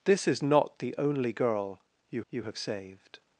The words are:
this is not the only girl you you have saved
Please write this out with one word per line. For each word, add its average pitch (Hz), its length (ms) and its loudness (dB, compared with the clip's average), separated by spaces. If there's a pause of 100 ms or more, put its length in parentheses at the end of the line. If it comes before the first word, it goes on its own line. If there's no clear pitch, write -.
this 190 220 4
is 139 140 2
not 147 380 4
the 123 180 -6
only 139 340 0
girl 104 480 -2 (300)
you 117 200 -6
you 120 140 -6
have 110 160 -10
saved 95 640 -10 (180)